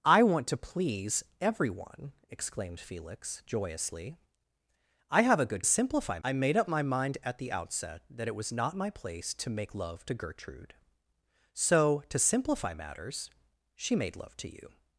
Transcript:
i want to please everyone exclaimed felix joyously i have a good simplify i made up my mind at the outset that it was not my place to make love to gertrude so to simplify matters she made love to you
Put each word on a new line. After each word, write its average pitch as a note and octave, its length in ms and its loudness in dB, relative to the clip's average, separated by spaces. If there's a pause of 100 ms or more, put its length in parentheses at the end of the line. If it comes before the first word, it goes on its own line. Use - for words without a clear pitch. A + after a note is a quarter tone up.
i F#3+ 200 10
want E3+ 240 4
to C3+ 100 -2
please G#2+ 640 -2 (160)
everyone C#3+ 720 -2 (160)
exclaimed F2+ 500 -8
felix - 680 -12
joyously F#2+ 720 -4 (960)
i E3 100 8
have A#3 180 6
a C3 60 4
good G2+ 180 -4
simplify B3 600 2
i C3+ 80 0
made C3+ 240 4
up G#3+ 120 4
my D#3 140 2
mind C3+ 420 0
at B2 160 -6
the B2 120 -6
outset E2+ 580 -6
that A#2 180 -6
it A2 80 -4
was G#2+ 180 -6
not A#2+ 220 0
my G3+ 140 -4
place - 440 -8
to - 160 -6
make G#2+ 260 -4
love E2+ 300 -6
to - 80 -4
gertrude - 640 -12 (760)
so D3+ 560 4
to - 100 -4
simplify B3+ 560 2
matters D#2+ 560 -10 (460)
she - 200 0
made F#2+ 200 0
love - 220 -12
to E2+ 120 -10
you - 220 -16 (260)